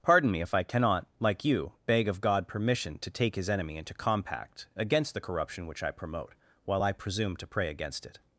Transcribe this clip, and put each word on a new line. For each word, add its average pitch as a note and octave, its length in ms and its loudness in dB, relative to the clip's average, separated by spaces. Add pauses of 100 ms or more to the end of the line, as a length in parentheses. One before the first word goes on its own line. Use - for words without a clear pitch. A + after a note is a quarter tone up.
Pardon E3+ 280 6
me, E2+ 100 0
if E2+ 140 -2
I F#2+ 80 4
cannot, A2 420 2 (140)
like G#2+ 260 0
you, A2+ 280 2 (120)
beg A2+ 220 4
of G2 140 -2
God G2+ 260 2
permission A2 520 -2
to - 120 -10
take A2+ 240 0
his F#2+ 160 -2
enemy E2 260 -2
into D#2 160 -12
compact G2 720 -4 (100)
against C#3+ 380 0
the G2+ 80 -6
corruption E2+ 460 -4
which D#2 160 -8
I D#2 80 -2
promote, E2 420 -10 (320)
while G2 180 2
I G2 120 2
presume G2 420 -4
to E2 100 -12
pray F2+ 220 -2
against D2+ 380 -8
it.' - 140 -18 (180)